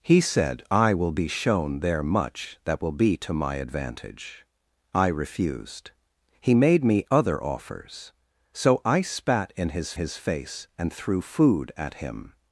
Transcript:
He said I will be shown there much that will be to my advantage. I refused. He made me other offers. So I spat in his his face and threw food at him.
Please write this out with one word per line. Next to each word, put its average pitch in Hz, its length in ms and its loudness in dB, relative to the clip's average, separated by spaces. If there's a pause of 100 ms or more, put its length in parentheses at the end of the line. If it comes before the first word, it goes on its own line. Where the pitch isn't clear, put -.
He 175 160 8
said 76 520 0
I 107 220 4
will 87 180 0
be 80 160 -2
shown 76 520 -2
there 82 240 0
much 78 640 -4
that 80 160 -2
will 82 100 -2
be 87 260 2
to - 160 -8
my 71 220 -2
advantage. 64 920 -8 (500)
I 95 120 4
refused. 73 840 -4 (480)
He 127 160 4
made 151 280 6
me 107 280 4
other 113 300 2
offers. - 680 -10 (400)
So 127 320 4
I 156 200 2
spat 113 520 -2
in 87 140 -2
his 80 240 -6
his 82 240 -6
face - 500 -6 (100)
and 85 160 -4
threw 95 280 -2
food 101 580 2
at 73 180 -8
him. 55 380 -10 (200)